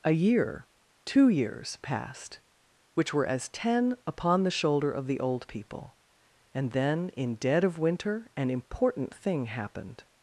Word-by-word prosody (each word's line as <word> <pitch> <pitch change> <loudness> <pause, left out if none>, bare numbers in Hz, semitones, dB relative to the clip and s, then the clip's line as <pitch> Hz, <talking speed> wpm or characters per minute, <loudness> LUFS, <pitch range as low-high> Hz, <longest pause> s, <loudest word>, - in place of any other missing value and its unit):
A 155 - +4
year, 200 +9 +3 0.4
two 275 -1 +7
years, 130 - -1
passed, - - -7 0.6
which 165 -2 +1
were 145 -2 +3
as 130 -1 -3
ten 240 +2 +1
upon 180 +2 +2
the 185 - +3
shoulder 145 -4 +2
of 140 -1 -5
the 135 -1 -2
old 130 -1 -2
people, 110 -1 -13 0.6
and 135 -2 -3
then, 150 +8 0
in 125 -8 -4
dead 135 - +2
of 180 -4 +2
winter, 210 +9 -1
an 135 -2 0
important 130 - -1
thing 155 -11 -3
happened. 110 -2 -9
150 Hz, 155 wpm, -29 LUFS, 130-190 Hz, 0.6 s, two